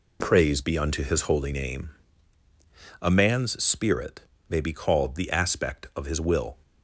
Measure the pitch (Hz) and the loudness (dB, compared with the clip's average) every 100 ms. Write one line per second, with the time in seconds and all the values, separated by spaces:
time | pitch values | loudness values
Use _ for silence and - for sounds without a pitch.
0 | _ _ - 98 78 71 67 80 76 71 | _ _ 4 6 6 2 0 -2 0 -2
1 | 71 82 - 76 71 69 65 65 - - | 0 -2 2 0 0 -4 -6 -8 -12 -16
2 | _ _ _ _ _ _ _ - - - | _ _ _ _ _ _ _ -20 -20 -4
3 | 87 92 101 123 123 - - - 113 85 | 2 4 4 2 -2 -4 -4 -2 0 0
4 | - - _ _ _ 80 78 78 - 78 | -4 -14 _ _ _ -2 -2 -4 0 2
5 | 67 76 87 82 90 - 69 - - - | 0 -4 -2 -2 -2 -2 -6 -8 -12 -10
6 | 67 78 80 80 55 - _ _ | -6 -2 0 0 -2 -12 _ _